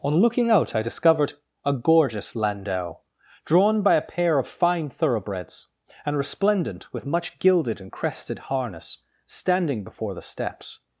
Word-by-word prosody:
On 145 Hz, +2 st, +1 dB
looking 235 Hz, +5 st, +4 dB
out 210 Hz, -, +3 dB
I 110 Hz, -, +2 dB
discovered 145 Hz, +5 st, +3 dB, 0.3 s
a 140 Hz, -, +1 dB
gorgeous 135 Hz, -6 st, +2 dB
landau, 100 Hz, -5 st, -2 dB, 0.5 s
drawn 205 Hz, +6 st, +4 dB
by 200 Hz, -, +5 dB
a -, -, +3 dB
pair 170 Hz, -1 st, 0 dB
of 135 Hz, -, 0 dB
fine 175 Hz, -4 st, 0 dB
thoroughbreds, 100 Hz, -8 st, -3 dB, 0.4 s
and 145 Hz, 0 st, -1 dB
resplendent 185 Hz, +7 st, -1 dB
with -, -, -6 dB
much 170 Hz, +4 st, -3 dB
gilded 170 Hz, -, +3 dB
and 95 Hz, -1 st, -13 dB
crested -, -, -3 dB
harness, 120 Hz, -11 st, -4 dB, 0.3 s
standing 170 Hz, -, 0 dB
before -, -, -6 dB
the -, -, -9 dB
steps. -, -, -6 dB
145 Hz, 145 wpm, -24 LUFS, 110-175 Hz, 0.5 s, by